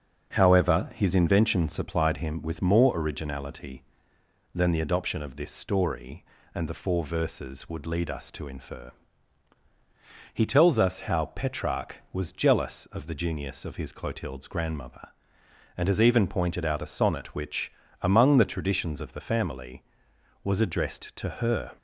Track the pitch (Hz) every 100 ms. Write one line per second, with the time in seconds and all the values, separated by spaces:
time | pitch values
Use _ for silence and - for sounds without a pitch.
0 | _ _ _ - 92 92 85 82 - -
1 | 95 92 85 98 110 95 80 - 85 87
2 | 78 73 78 76 80 80 90 104 127 85
3 | 78 69 76 71 69 - 71 65 _ _
4 | _ _ _ _ _ 90 90 82 78 87
5 | - 78 73 65 73 - - 98 87 62
6 | 62 85 _ _ _ 95 80 80 98 87
7 | 71 82 80 - 67 67 - 80 80 85
8 | 85 65 - - 73 67 - 65 62 _
9 | _ _ _ _ _ _ _ _ _ _
10 | - - - - 110 139 175 113 92 -
11 | - 85 80 - 131 - 78 67 69 -
12 | _ 92 90 - 147 110 67 - - -
13 | 76 76 85 78 69 - - 78 76 -
14 | 76 - 73 67 - - 82 78 62 -
15 | - _ _ _ _ _ _ - 87 95
16 | 117 117 95 98 87 82 78 76 76 -
17 | 107 71 - 78 76 - - _ _ _
18 | 92 101 135 143 98 - 85 98 85 71
19 | 76 - - 113 92 65 64 64 _ _
20 | _ _ _ _ 98 98 98 87 76 -
21 | - - 92 - 120 101 60 -